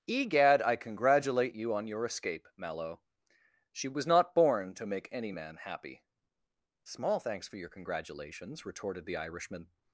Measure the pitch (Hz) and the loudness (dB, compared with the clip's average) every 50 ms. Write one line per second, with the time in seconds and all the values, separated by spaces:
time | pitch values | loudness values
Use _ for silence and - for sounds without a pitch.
0 | _ - 226 269 277 214 160 143 143 139 143 139 104 117 117 113 - 117 107 101 | _ -2 -2 -2 0 2 4 6 8 8 8 6 6 2 0 0 -2 -10 -6 2
1 | 117 131 139 147 139 135 127 123 123 131 - 107 110 117 107 104 110 110 107 107 | 4 6 6 6 4 2 2 2 2 0 -2 -4 -4 -2 -2 -2 -2 -4 -4 -4
2 | 120 113 - - - 95 82 85 _ - _ - 90 82 80 80 80 82 85 _ | -4 -4 -6 -4 -4 -4 -6 -6 _ -18 _ -10 -8 -6 -6 -6 -6 -8 -8 _
3 | _ _ _ _ _ _ _ _ _ _ _ _ _ _ _ - - 135 135 147 | _ _ _ _ _ _ _ _ _ _ _ _ _ _ _ -8 -8 -4 -4 -4
4 | 131 160 170 175 170 - _ 165 165 147 123 104 92 92 95 - 117 101 98 95 | 2 6 6 6 6 6 _ 6 8 8 6 2 -2 -6 -8 -8 -6 -4 -4 -6
5 | - - - 127 113 104 95 85 78 78 80 80 - 98 85 - - 69 65 _ | -6 -6 -8 -6 -6 -6 -6 -8 -10 -10 -12 -12 -10 -10 -10 -8 -10 -14 -16 _
6 | _ _ _ _ _ _ _ _ _ _ _ _ _ _ _ _ _ - - - | _ _ _ _ _ _ _ _ _ _ _ _ _ _ _ _ _ -18 -12 -6
7 | 120 175 214 185 - 120 104 92 - - - 101 85 85 - 98 87 87 87 80 | -2 -2 -2 -2 -2 -4 -6 -6 -8 -12 -12 -12 -12 -12 -12 -12 -8 -4 -4 -4
8 | 80 - 76 71 73 76 80 - 107 101 147 165 - 98 87 - - 101 92 90 | -4 -6 -10 -10 -10 -12 -12 -14 -12 -12 -12 -12 -12 -12 -10 -6 -6 -6 -6 -6
9 | 85 95 87 80 80 82 82 87 - - 95 87 85 _ _ _ _ _ | -8 -6 -6 -6 -6 -8 -8 -10 -10 -10 -12 -14 -14 _ _ _ _ _